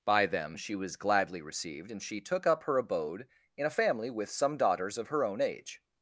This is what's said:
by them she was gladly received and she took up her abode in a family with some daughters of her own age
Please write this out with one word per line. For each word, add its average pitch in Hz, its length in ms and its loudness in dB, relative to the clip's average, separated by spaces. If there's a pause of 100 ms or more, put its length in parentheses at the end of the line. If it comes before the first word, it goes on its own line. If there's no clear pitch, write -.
by 104 200 6
them 82 320 -2
she - 200 -6
was 92 200 -6
gladly 95 460 2
received 78 500 -10
and 101 100 -8
she 104 200 -6
took 185 240 -2
up 160 180 2
her 135 140 2
abode 92 500 -2 (300)
in 143 80 -2
a 151 100 -2
family 135 380 0
with 107 180 -4
some 143 260 0
daughters 98 400 2
of 113 120 -4
her 147 160 0
own 107 180 -2
age 85 400 -4 (200)